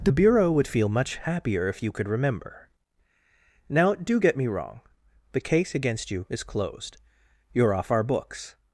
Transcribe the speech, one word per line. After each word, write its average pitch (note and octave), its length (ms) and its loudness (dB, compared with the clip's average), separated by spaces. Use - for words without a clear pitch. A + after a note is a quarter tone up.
The G3 80 4
Bureau F#3+ 400 4
would D3 160 2
feel G#2+ 220 0
much A#2+ 280 -2
happier A2 520 -2
if - 140 -6
you G#2+ 80 -4
could G2+ 160 -6
remember. A2+ 640 -4
Now E3+ 240 4
do A#3 260 0
get F#3 200 4
me C3 100 0
wrong. D#2+ 320 -6
The C3+ 80 -2
case D#3+ 340 0
against B2 340 -4
you F#2+ 200 -6
is B2+ 120 -8
closed. - 540 -8
You're A#2 220 2
off F#2 180 -4
our A2 100 2
books. - 540 -6